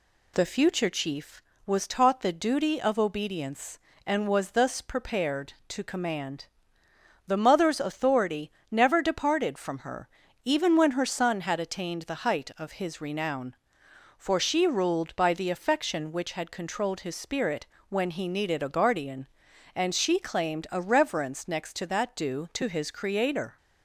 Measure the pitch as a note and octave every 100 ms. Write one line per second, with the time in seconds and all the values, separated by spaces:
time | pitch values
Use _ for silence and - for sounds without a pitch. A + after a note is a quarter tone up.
0 | _ _ _ - F3 - D#4+ - F#3+ -
1 | E3 C#3+ - - _ _ - G3 - -
2 | B3+ C4 G3 E3+ G#3+ C#4 D4+ D#4 G#3+ G#3+
3 | G#3+ G3+ G#3 F#3 C#3 C#3+ - - _ _
4 | - G3+ G#3 G3+ F#3+ A#3 B3+ - - B3+
5 | - G#3+ D#3 C#3 C#3 - _ - G3 F#3
6 | F3 D3+ C#3 C#3+ - _ _ _ _ _
7 | _ _ - G3 A3+ D4 D#4+ C#4+ F#3 -
8 | C4 C4+ F#3 D3+ D#3 _ _ A3 B3 E4+
9 | D#4 D#4+ C#4+ D#4 G3 C#3+ - C3+ C3 B2
10 | - _ _ _ A#3+ D4 F4+ D#4+ D#4 B3+
11 | C4 - B3 G#3 F3+ E3 E3 - F3 E3+
12 | D#3+ D#3+ B3 E3+ C3 - D#3 - F#3 -
13 | D3 D3+ D#3+ C3+ B2+ - _ _ _ -
14 | - _ - F#3 - D#4+ F4 A3 F3+ E3
15 | E3 - F3+ F3 F3+ F3 - D#4 - E3
16 | D#3 E3+ F3 - E3 - E3+ - G3+ F#3+
17 | F3+ - - C#4 F#3+ D3 - _ _ G3
18 | F3+ E3 F#3 F#3+ G#3 D#3 C#3 E3+ A3 G3
19 | C#3 C3+ C3+ _ _ - - - F#3 F3+
20 | - F4+ - F#3+ E3 D#3 D#3+ F3+ F3+ B3+
21 | D4+ E3+ C3+ C#3 - D#3+ - - F3 F#3+
22 | A#3+ - D3 C3 E3 - A#3+ E3 D3+ -
23 | G3+ G3+ B3+ C4+ A2 _ _ _